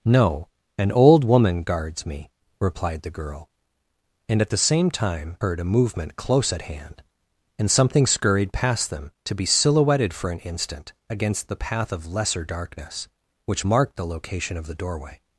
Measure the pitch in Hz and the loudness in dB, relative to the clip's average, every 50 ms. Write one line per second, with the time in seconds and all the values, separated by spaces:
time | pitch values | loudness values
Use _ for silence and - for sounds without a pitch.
0 | _ 113 120 131 117 87 76 76 85 _ _ _ _ _ _ - 98 101 - 123 | _ 6 6 6 6 4 0 -4 -10 _ _ _ _ _ _ -2 -2 0 4 8
1 | 127 147 165 156 135 110 120 127 113 95 87 87 82 - 87 82 80 80 80 - | 10 10 10 8 6 6 6 6 6 4 2 0 -2 -2 -4 -4 -4 -6 -8 -10
2 | - 85 73 73 76 _ _ _ _ _ _ _ 101 92 - - - 85 82 80 | -8 -8 -10 -10 -12 _ _ _ _ _ _ _ -2 -2 -2 -2 -6 -4 -4 -6
3 | - 85 80 - 80 - 73 73 80 _ _ _ _ _ _ _ _ _ _ _ | -10 -10 -10 -8 -10 -10 -10 -12 -16 _ _ _ _ _ _ _ _ _ _ _
4 | _ _ _ _ _ - 110 104 107 - 110 98 - - 151 165 180 180 - - | _ _ _ _ _ 0 0 0 2 0 0 0 2 2 2 2 2 0 0 -2
5 | 113 98 85 80 78 82 87 _ - 95 87 82 85 90 101 123 127 110 - 87 | -2 -2 -4 -4 -8 -10 -6 _ -4 -4 -2 -2 -2 2 2 2 2 2 -2 -6
6 | 80 80 - - - - 127 139 123 - - 82 - - 85 73 71 76 - - | -8 -8 -10 -12 -2 0 0 0 2 0 -4 -6 -8 -10 -12 -12 -12 -16 -20 -20
7 | - _ _ _ _ _ _ _ _ _ _ - 107 98 - - 131 127 - 151 | -20 _ _ _ _ _ _ _ _ _ _ -4 0 2 4 4 4 4 4 4
8 | 135 - - - - 107 98 98 101 95 - - - 127 120 - - - - 73 | 4 4 2 2 2 2 2 2 0 -2 -2 -2 0 0 0 -2 -4 -6 -6 -10
9 | 71 - _ _ _ - 110 98 95 - - - - 147 147 151 147 147 143 135 | -10 -14 _ _ _ -8 -6 -4 -2 0 0 2 4 4 4 4 4 4 2 2
10 | 120 92 - - - 90 87 85 - 85 85 85 - - 85 76 - - _ _ | 0 -2 -4 -6 -6 -6 -6 -6 -8 -8 -8 -8 -8 -8 -10 -14 -14 -20 _ _
11 | _ _ 117 104 107 104 104 - - - 104 - - - 113 113 110 - 98 85 | _ _ -6 -4 -2 -2 -2 -4 -6 -8 -8 -8 -6 -4 -4 -4 -4 -4 -6 -8
12 | 80 82 90 107 107 - - 92 80 - - 87 85 - - 90 - - - - | -8 -6 -6 -4 -4 -2 -4 -4 -6 -6 -8 -8 -8 -10 -12 -16 -16 -12 -12 -14
13 | - _ _ _ _ _ _ _ _ - 101 - - 98 110 127 139 - _ - | -14 _ _ _ _ _ _ _ _ -4 -4 -2 0 2 2 2 2 0 _ -8
14 | 90 82 85 82 - - 98 87 - - 95 85 80 78 80 - 92 90 87 76 | -8 -6 -6 -8 -8 -8 -8 -6 -6 -6 -8 -8 -8 -10 -10 -8 -6 -6 -6 -8
15 | 71 - - _ _ _ _ | -10 -14 -18 _ _ _ _